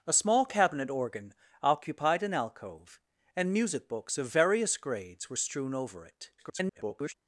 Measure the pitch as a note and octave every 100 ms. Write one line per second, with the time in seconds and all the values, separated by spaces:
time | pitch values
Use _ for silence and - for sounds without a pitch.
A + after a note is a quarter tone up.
0 | - D#3 G#3 A#3+ C4 G#3 F3+ D3 C3 C3+
1 | A#2+ G#2 G2+ _ _ _ C#3 D3 - -
2 | D3+ F3 G3+ E3+ A2+ - G2+ D#2+ F2 -
3 | _ _ _ - F3+ G3+ A#3 C#3 _ A2+
4 | - - B2 D#3+ F3 A3 G#3+ - C#3 A2
5 | F2+ F2+ - B2 - D3 C3+ C3 B2+ F#2
6 | E2 _ - _ - - F#3 - G#2+ -
7 | C#3+ -